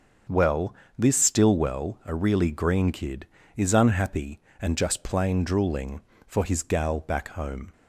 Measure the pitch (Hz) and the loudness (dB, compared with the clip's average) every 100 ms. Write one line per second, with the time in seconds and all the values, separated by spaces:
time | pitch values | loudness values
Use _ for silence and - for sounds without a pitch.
0 | _ _ - 104 82 76 92 - - - | _ _ -2 2 4 2 -4 -10 -20 0
1 | 170 165 - - 107 92 73 65 76 - | 2 2 2 4 4 4 0 -2 -8 -10
2 | - 82 104 101 85 76 82 92 92 - | -8 -2 0 2 0 0 0 2 0 -2
3 | 76 67 - _ _ - 95 110 117 92 | -8 -10 -16 _ _ -4 2 4 4 2
4 | 98 80 71 76 _ _ 82 82 87 - | -2 -4 -8 -14 _ _ -4 -2 -2 -4
5 | - 95 95 92 85 95 95 73 65 71 | -4 -2 0 0 0 0 0 -2 -6 -12
6 | _ _ - 107 92 87 - 85 78 78 | _ _ -6 -4 -2 -2 0 0 0 -2
7 | - 76 - - 73 67 67 _ | -2 -6 -4 -10 -8 -8 -12 _